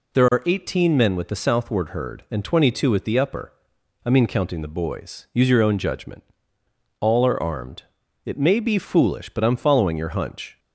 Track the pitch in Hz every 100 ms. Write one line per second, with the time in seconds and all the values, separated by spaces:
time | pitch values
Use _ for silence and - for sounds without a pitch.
0 | _ 131 123 123 175 190 - 185 175 147
1 | 110 92 85 104 - 120 - 104 78 85
2 | 64 57 _ 107 - 165 143 120 139 101
3 | - 117 135 64 - _ _ _ _ _
4 | 120 131 117 113 90 85 76 82 82 53
5 | - - _ 120 127 123 107 101 90 65
6 | - - _ _ _ _ _ _ _ _
7 | 110 117 127 120 82 71 64 - _ _
8 | _ _ - - 143 220 220 208 - 180
9 | 113 60 - - 110 123 147 139 92 80
10 | 80 95 71 - - - _